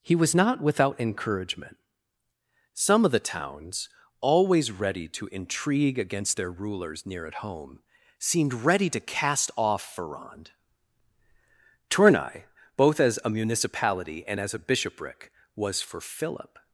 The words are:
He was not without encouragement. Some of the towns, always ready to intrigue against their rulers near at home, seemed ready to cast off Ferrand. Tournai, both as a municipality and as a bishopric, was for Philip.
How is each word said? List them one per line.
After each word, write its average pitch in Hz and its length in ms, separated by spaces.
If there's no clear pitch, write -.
He - 140
was 165 180
not 202 280
without 143 380
encouragement. 104 760
Some 214 320
of 156 60
the 117 80
towns, 76 720
always 165 500
ready 92 380
to - 180
intrigue 135 720
against 101 380
their 90 160
rulers 90 540
near 90 200
at 78 100
home, 76 440
seemed 151 340
ready 170 360
to 120 100
cast - 580
off 107 240
Ferrand. 78 680
Tournai, 147 540
both 147 220
as 123 260
a 113 40
municipality 107 1000
and 101 120
as 101 140
a - 60
bishopric, 80 720
was 101 260
for - 180
Philip. - 600